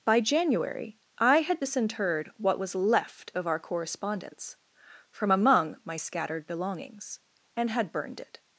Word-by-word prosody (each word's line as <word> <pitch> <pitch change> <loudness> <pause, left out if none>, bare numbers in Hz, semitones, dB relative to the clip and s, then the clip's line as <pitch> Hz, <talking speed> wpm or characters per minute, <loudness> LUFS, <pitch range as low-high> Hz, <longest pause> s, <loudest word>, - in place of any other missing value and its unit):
By 225 +1 +6
January 240 -4 0 0.2
I 260 +7 +7
had 335 +1 -1
disinterred 220 - -1
what 195 -4 +1
was 190 -1 -5
left 200 +5 +1
of 180 0 -3
our 160 -1 0
correspondence 180 +4 -6 0.5
from 210 -3 -1
among 190 - +5
my 165 0 -7
scattered 160 -1 -5
belongings 195 +6 -7 0.3
and 235 -1 -1
had 225 -6 -1
burned - - -5
it. - - -15
205 Hz, 140 wpm, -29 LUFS, 175-235 Hz, 0.5 s, I